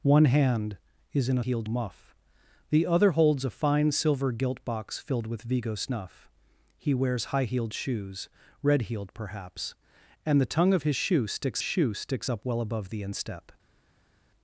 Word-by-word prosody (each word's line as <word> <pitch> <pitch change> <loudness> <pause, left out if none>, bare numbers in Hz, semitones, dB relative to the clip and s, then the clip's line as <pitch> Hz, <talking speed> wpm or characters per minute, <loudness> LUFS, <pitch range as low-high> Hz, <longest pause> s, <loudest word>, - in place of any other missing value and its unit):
One 145 +2 +8
hand 125 -7 +3 0.4
is 135 -3 +1
in 130 - +3
a 125 - 0
heeled 120 -2 -2
muff, 115 -3 -5 0.5
the 155 +2 +5
other 175 +2 +5
holds 150 -4 +4
a 130 - -1
fine 150 0 +2
silver 140 -4 +2
gilt 130 +1 -2
box 110 -4 -4
filled 120 -6 -3
with 115 -2 -6
Vigo 120 -3 -2
snuff. 110 -6 -6 0.5
He 145 - 0
wears 125 -3 0
high 135 -1 +1
heeled 115 -2 -2
shoes, 100 -7 -4 0.3
red 145 -3 +4
heeled, 100 -4 -7
perhaps, 100 -4 -7 0.5
and 145 -2 +5
the 130 - 0
tongue 175 +4 +5
of 185 - +2
his 150 -3 +1
shoe 145 - +2
sticks 135 +5 -2
shoe 135 - +1
sticks 130 +4 -4
up 115 -3 -3
well 120 -2 -1
above 110 -4 -4
the 110 - -5
instep. 100 0 -7
125 Hz, 170 wpm, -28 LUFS, 110-145 Hz, 0.5 s, One